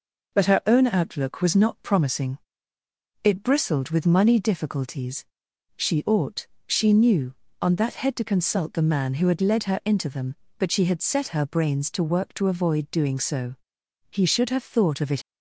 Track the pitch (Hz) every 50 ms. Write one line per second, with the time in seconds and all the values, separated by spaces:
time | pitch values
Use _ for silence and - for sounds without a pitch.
0 | _ _ _ _ _ _ _ 202 180 196 196 - _ 208 233 254 254 240 196 185
1 | 165 - - 147 135 135 - - 180 175 165 196 214 220 - _ - - 202 185
2 | 147 131 - - 135 131 135 - _ _ _ _ _ _ _ _ _ _ _ _
3 | _ _ _ _ - 208 196 196 _ 247 277 294 - - 160 135 135 - 160 165
4 | 151 175 170 185 202 226 240 220 - 226 190 - - 139 - 139 131 - - 143
5 | 127 123 139 - - _ _ _ _ _ _ _ _ _ _ - - - 170 151
6 | - - 220 196 147 127 - - - _ - - _ - - - 220 214 208 214
7 | 226 240 214 156 127 127 - _ - - _ _ 180 180 180 175 220 240 - -
8 | - 269 240 - 220 - 208 185 170 - - 202 160 - - 165 156 160 160 143
9 | 135 131 131 143 185 180 180 160 190 196 214 226 - 185 190 - _ 220 214 190
10 | - 143 135 139 127 127 135 _ - - _ _ 190 175 - - 185 175 185 160
11 | - - - 277 285 - - 151 147 143 - 165 160 151 139 139 147 - - -
12 | 165 156 170 180 - _ - - 196 190 185 175 180 170 156 151 147 _ - 170
13 | 147 139 135 131 - - 151 131 123 123 127 _ _ _ _ _ _ _ _ _
14 | _ _ - 202 185 170 - - 247 - 254 262 - - - 233 202 165 147 -
15 | 151 135 143 127 - _ _ _